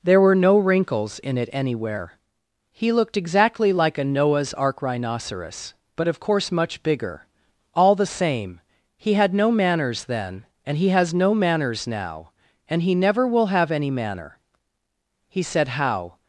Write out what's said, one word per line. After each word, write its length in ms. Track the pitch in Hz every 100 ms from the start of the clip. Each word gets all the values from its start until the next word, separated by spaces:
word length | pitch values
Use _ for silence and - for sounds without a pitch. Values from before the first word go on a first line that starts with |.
There 160 | 175 190
were 140 | 190
no 220 | 190 185 208
wrinkles 600 | 185 185 185 113 107 -
in 180 | - 127
it 120 | 117
anywhere. 640 | 139 135 117 110 104 87 _ _ _ _ _ _
He 200 | _ 226
looked 260 | 233 226 208
exactly 540 | 165 190 220 - 208
like 260 | 185 160 151
a 60 |
Noah's 500 | 139 139 147 143 139
Ark 260 | - 135 -
Rhinoceros, 960 | 135 123 117 117 - 95 80 - - _ _
but 120 | - 170
of 140 | 160
course 300 | - 202 -
much 320 | 175 165 -
bigger. 440 | 156 143 101 76 _ _ _ _ _
All 200 | - 185
the 120 | 202 196
same, 540 | - 175 123 98 87 _ _ _ _
he 180 | 214
had 200 | 208 202
no 180 | 196 220
manners 520 | 226 180 170 131 113
then, 420 | - 117 95 95 - _
and 140 | - 147
he 100 | 190
has 240 | 185 175
no 220 | 175 190
manners 520 | 214 180 165 135 110 -
now, 440 | 110 90 78 82 _ _ _ _
and 140 | 170
he 120 | 175
never 320 | 180 190 208 254
will 200 | 233 214
have 240 | 190 160
any 200 | 151 143
manner. 480 | 131 107 92 76 _ _ _ _ _ _ _ _ _ _
He 140 | 190
said, 260 | 175 165 143
'How! 460 | 127 139 101 87 _